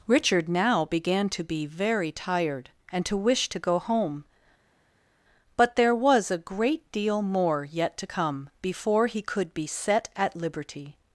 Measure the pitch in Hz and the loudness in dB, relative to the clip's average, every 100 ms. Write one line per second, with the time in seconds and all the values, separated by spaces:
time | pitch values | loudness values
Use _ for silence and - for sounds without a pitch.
0 | - 262 - 180 165 175 220 208 156 170 | 4 4 4 2 2 0 2 2 2 -2
1 | 170 190 202 - 165 160 151 160 208 220 | 0 0 0 -4 -6 -4 -6 -4 -2 0
2 | 160 - - 180 165 135 - _ _ 180 | -2 -6 -2 0 0 -4 -10 _ _ -6
3 | 175 202 208 254 - 180 180 175 - 226 | -2 0 2 2 -2 -4 0 0 2 0
4 | 180 147 - _ _ _ _ _ _ _ | 0 -4 -12 _ _ _ _ _ _ _
5 | _ _ _ _ _ - 240 - 233 240 | _ _ _ _ _ 2 2 6 4 4
6 | 269 254 185 175 - 196 233 320 _ 214 | 6 4 4 -4 -4 -2 0 -2 _ -4
7 | 208 208 202 190 175 151 143 165 165 - | -2 0 0 2 2 0 -2 -2 -2 -4
8 | 190 - 160 139 139 _ 185 175 220 208 | -8 -2 -2 -2 -10 _ -6 -4 0 2
9 | 233 220 - 208 170 - 156 - - 214 | 2 -2 -4 -4 -4 -4 -6 -6 0 0
10 | - - 196 170 165 156 143 143 143 - | 0 -4 -4 -2 -6 -6 -10 -12 -16 -20
11 | _ | _